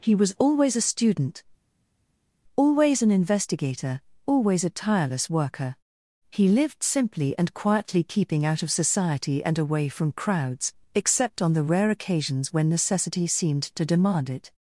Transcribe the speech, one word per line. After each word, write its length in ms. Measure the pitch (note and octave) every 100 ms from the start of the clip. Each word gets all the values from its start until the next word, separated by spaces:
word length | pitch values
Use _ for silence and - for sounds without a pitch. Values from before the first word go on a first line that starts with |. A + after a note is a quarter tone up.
He 140 | -
was 200 | G3+ G3 -
always 360 | C#4 D4 C#4
a 60 | A3+
student, 600 | - - A3+ F3+ C3 - - - _ _ _ _ _ _ _ _ - -
always 440 | C#4+ D4 D4+ C4+
an 100 | A3
investigator, 880 | G3 F3 G#3 - F#3 C#3 B2+ C3+ C3 _ - -
always 400 | C#4 G#3 F#3 F3
a 40 |
tireless 600 | - G#3+ G#3 C#3 B2+ -
worker. 480 | E3 C#3 - C3 - _ _ _ _ _
He 200 | - F#3+
lived 340 | A3 D4+ -
simply 500 | - C#4+ A#3 - C#3 -
and 160 | E3+
quietly 500 | - G#3 G#3 - F3
keeping 400 | E3 G#3+ F3+ D3+
out 180 | D3+ D#3
of 80 | D#3+
society 720 | - D#3+ - F3 C#3+ - C#3
and 160 | - D#3
away 300 | D3 D3+ C#3+
from 240 | - D#3
crowds, 600 | - - F3+ C3 B2+ - - _
except 480 | G#3 - - B3 -
on 120 | E3+
the 100 | D#3+
rare 260 | D3 F3 G#3+
occasions 640 | G#3 - E3+ C#3+ C3+ C3+
when 160 | D#3+ D#3
necessity 580 | E3+ - F#3 - F3+ E3+
seemed 380 | - E3+ C#3+
to 220 | - - D#3+
demand 420 | E3+ G3 E3+ C3
it. 240 | C3 - _ _